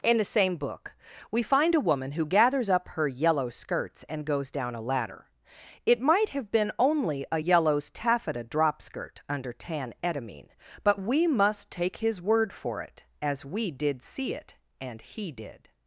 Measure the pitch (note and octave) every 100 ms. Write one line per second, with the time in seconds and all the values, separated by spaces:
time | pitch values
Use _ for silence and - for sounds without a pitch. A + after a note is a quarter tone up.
0 | A#3 A#3 G3+ A3 F#3+ E3+ C3+ E2+ - _
1 | - - - A#3 - C4+ E4 E4 G3 C3+
2 | C3 D3+ D3+ F#3+ A#3+ C4+ G3+ F3+ - -
3 | D3+ B2 D#3+ D3+ B2 - - E3+ G#2+ -
4 | - D3+ D3+ C#3+ C3+ C#3+ B2 A#2 A2+ C3
5 | A2 - - _ _ - - - - A#3+
6 | C4 F#4 A4 C#4 G#3+ A3+ G#3 - C4+ D#4
7 | G3+ C#3 - D#3+ D#3 F3 D#3+ D3 - -
8 | A#3 A#3 - B2 A#2 D3+ D#3 - - -
9 | D#2+ - - C#3+ B2+ - - D#3 B2+ -
10 | F3 D#3 A#2 D2 - _ - - G3+ G3+
11 | F#3+ C#4+ E4+ A#3+ G3+ G#3+ - - F3+ -
12 | A3 G3 F3 A3+ A3 - B2 G2+ E2 -
13 | _ _ D3 C#3+ C#3 G3 A3 C3 D3 C3
14 | - - C4 A2+ - - _ _ C3 A2+
15 | - - G3 A#2+ G2+ - - _